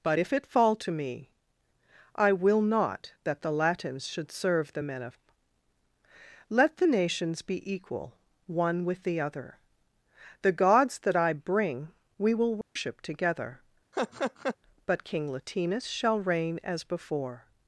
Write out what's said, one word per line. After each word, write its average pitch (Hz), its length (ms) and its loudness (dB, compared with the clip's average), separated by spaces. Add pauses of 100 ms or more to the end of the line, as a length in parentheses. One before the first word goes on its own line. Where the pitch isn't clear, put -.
But 156 160 2
if 170 160 0
it 277 140 0
fall 226 300 4
to 214 140 -8
me, 135 400 -6 (840)
I 202 180 6
will 202 300 4
not 214 500 0 (120)
that 143 180 -4
the 160 80 -4
Latins 151 560 -2
should 156 240 -8
serve 170 420 -2
the 151 100 -6
men 139 200 -8
of. 120 160 -12 (1300)
Let 262 280 4
the 370 100 4
nations 175 580 0
be 190 300 -6
equal 123 420 -8 (320)
one 170 380 0
with 180 200 -4
the 170 160 -2
other. 143 380 -8 (840)
The 190 100 4
gods 214 460 4
that 180 180 0
I 165 160 2
bring 156 560 -2 (300)
we 220 160 2
will 233 200 0
worship - 460 -8
together, 147 600 -4 (1200)
but 175 180 -2
King 151 280 -4
Latinus 175 540 -4
shall 220 340 -2
reign 165 440 -2
as 170 200 -6
before. 135 640 -8 (220)